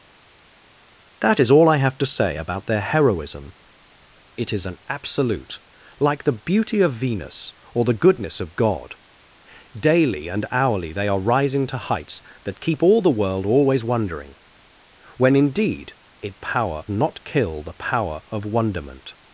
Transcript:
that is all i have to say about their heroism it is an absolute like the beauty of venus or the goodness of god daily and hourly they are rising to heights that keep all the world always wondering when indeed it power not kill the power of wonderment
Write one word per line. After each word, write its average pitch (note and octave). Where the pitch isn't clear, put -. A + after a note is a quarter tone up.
that -
is A2+
all D#3+
i D3+
have C3+
to C3+
say E2+
about F2
their G#2+
heroism F2
it A#2
is F#2+
an F2+
absolute B2
like D3
the A#2
beauty G#3
of D#3
venus A2+
or A#2+
the A2+
goodness A#2
of E2+
god F2
daily B2
and G2+
hourly G#2+
they G2+
are G2
rising C3+
to B2+
heights -
that -
keep D#3+
all G#3
the D3+
world F#2+
always C3+
wondering F2
when C3
indeed C#3
it G2+
power F2+
not G#2+
kill E2
the E2
power F#2
of G#2+
wonderment F#2